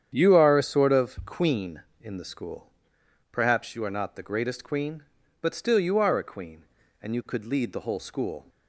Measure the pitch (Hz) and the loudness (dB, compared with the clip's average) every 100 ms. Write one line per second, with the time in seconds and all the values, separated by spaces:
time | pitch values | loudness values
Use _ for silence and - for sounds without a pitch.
0 | _ 120 185 180 151 143 135 143 139 135 | _ 4 8 8 8 6 2 2 4 4
1 | 123 - - - 170 117 92 76 _ _ | 2 -6 -14 -2 0 0 -4 -10 _ _
2 | 110 95 82 - 87 80 _ _ _ _ | -12 -12 -12 -12 -12 -12 _ _ _ _
3 | _ _ _ - 117 117 - 117 104 98 | _ _ _ -2 0 0 -2 -8 -6 -4
4 | 98 - - 107 120 123 - 143 147 160 | -6 -10 -6 -4 -4 -6 -8 -6 -6 -10
5 | _ _ _ _ 165 - - 226 175 208 | _ _ _ _ -6 -4 0 2 2 0
6 | 202 117 - - 82 80 _ _ _ _ | 2 0 -4 -12 -14 -16 _ _ _ _
7 | 107 120 - 117 107 139 117 90 117 95 | -6 -6 -4 -8 -4 -4 -2 -6 -6 -6
8 | - - 110 76 - _ | -6 -6 -6 -6 -16 _